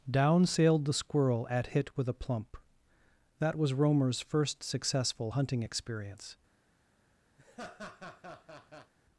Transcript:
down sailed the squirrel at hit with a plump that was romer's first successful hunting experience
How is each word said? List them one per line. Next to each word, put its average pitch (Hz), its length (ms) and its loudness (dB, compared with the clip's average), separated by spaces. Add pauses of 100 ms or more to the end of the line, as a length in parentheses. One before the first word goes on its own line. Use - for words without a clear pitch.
down 147 360 6
sailed 160 400 4
the 143 80 0
squirrel 127 560 0
at 123 180 -2
hit - 280 -2
with 127 140 -2
a 123 40 -4
plump - 440 -6 (840)
that 160 180 -2
was 151 160 0
romer's 139 480 2
first - 420 -4
successful - 680 -4
hunting 127 340 -2
experience 104 760 -10 (2750)